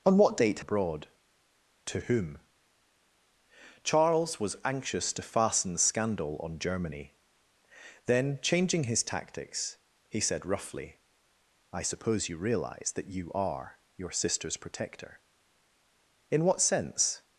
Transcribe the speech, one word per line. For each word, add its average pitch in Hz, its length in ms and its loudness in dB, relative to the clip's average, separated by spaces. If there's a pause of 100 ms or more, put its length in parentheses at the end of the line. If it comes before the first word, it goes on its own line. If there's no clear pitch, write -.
On 190 140 6
what 185 200 6
date 110 220 2
abroad? 87 480 -2 (800)
To 98 140 -4
whom? 87 400 0 (1400)
(Charles 160 560 4
was 101 260 -2
anxious 131 500 -2
to 104 80 -6
fasten 107 500 2
the - 140 2
scandal 98 560 -2
on 82 160 -6
Germany.) 82 580 -4 (880)
Then, 135 380 2
changing 175 400 4
his 117 200 0
tactics, - 760 -6 (320)
he 110 100 -2
said 80 240 -2
roughly: 85 560 -6 (720)
"I 87 80 -6
suppose - 480 -2
you 82 80 -6
realize 87 560 -2
that 80 140 -4
you 92 260 -6
are 80 460 -4 (180)
your 87 140 -8
sister's - 480 -2
protector?" - 600 -10 (1120)
"In 151 140 4
what 185 160 2
sense?" - 600 0 (160)